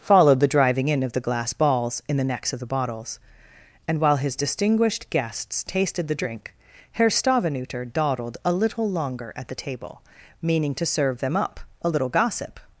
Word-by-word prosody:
Followed 155 -10 +7
the 145 - +5
driving 135 -1 +3
in 145 -3 +2
of 130 -3 -4
the 130 - -1
glass 120 0 -2
balls 125 -6 +1
in 145 -1 0
the 135 - +1
necks 130 0 -2
of 130 - -5
the 125 - -8
bottles; 120 -3 -4 0.7
and, 160 -1 -1
while 150 -2 +5
his 140 -2 -2
distinguished 220 +9 +1
guests 115 -5 -2
tasted 190 -3 -1
the 155 - -1
drink, 115 -6 -6 0.4
Herr 230 0 +4
Stavenüter 140 - 0
dawdled 125 -5 -1
a 175 - +2
little 220 +4 0
longer 130 -10 -4
at 125 - -9
the 130 - -8
table, 130 0 -9 0.4
meaning 160 -4 +1
to 170 - -2
serve 135 -6 +1
them 130 - -2
up - - -2 0.2
a 170 - +2
little 145 -6 0
gossip. - - 0
140 Hz, 185 wpm, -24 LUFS, 125-165 Hz, 0.7 s, Followed